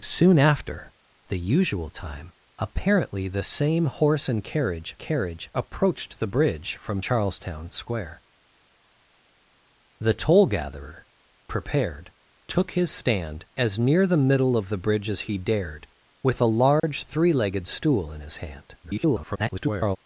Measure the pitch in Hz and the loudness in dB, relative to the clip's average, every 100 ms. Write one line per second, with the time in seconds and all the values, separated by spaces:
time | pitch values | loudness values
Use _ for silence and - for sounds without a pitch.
0 | - - 175 165 147 143 - 73 - _ | -4 4 6 8 6 2 -4 -12 -14 _
1 | _ _ _ 92 87 147 185 95 80 - | _ _ _ -4 0 2 2 -2 -6 -10
2 | 87 71 82 _ _ - - - 190 202 | -10 -10 -14 _ _ -8 -6 -2 2 2
3 | 131 98 95 98 - - 147 165 160 - | 0 -4 -2 -2 -2 0 2 2 0 2
4 | 151 151 - 113 - 156 113 85 82 - | 2 2 0 -2 -2 -2 -2 -4 -10 -14
5 | - 151 92 82 - 135 - - 190 - | -4 -2 -2 -6 -6 -6 -6 0 0 0
6 | - - 107 117 151 80 80 - - 98 | -10 -6 -2 2 2 0 -8 -10 -6 -4
7 | - 123 101 - - 78 85 - - 117 | 0 0 0 -2 -8 -10 -10 -10 -6 -6
8 | 85 82 _ _ _ _ _ _ _ _ | -6 -14 _ _ _ _ _ _ _ _
9 | _ _ _ _ _ _ _ _ _ _ | _ _ _ _ _ _ _ _ _ _
10 | 110 107 - 180 165 92 71 71 69 78 | 0 2 4 6 6 0 -4 -10 -14 -18
11 | _ _ _ _ - - - 147 101 71 | _ _ _ _ -8 -6 -2 0 0 -4
12 | 85 _ _ _ - - 185 180 175 - | -16 _ _ _ -2 0 0 0 0 0
13 | - 101 80 78 - - 120 104 123 165 | 0 0 -2 -10 -10 -2 0 2 4 4
14 | 190 170 135 135 131 120 95 104 107 107 | 4 4 4 4 4 2 0 -2 0 0
15 | 101 98 - 98 92 107 85 76 - _ | 0 -4 -4 -4 0 -2 -2 -10 -18 _
16 | _ _ 131 123 117 110 131 147 160 139 | _ _ -2 2 2 4 4 4 2 -4
17 | - 151 175 143 101 95 87 - 156 117 | -4 0 2 2 0 -2 -6 -2 2 2
18 | 78 78 73 - 78 69 - - - 104 | 0 -8 -8 -6 -8 -12 -20 -20 -8 -2
19 | 160 104 73 101 110 92 110 104 107 95 | 0 0 -4 -4 -4 -2 -2 0 -2 -2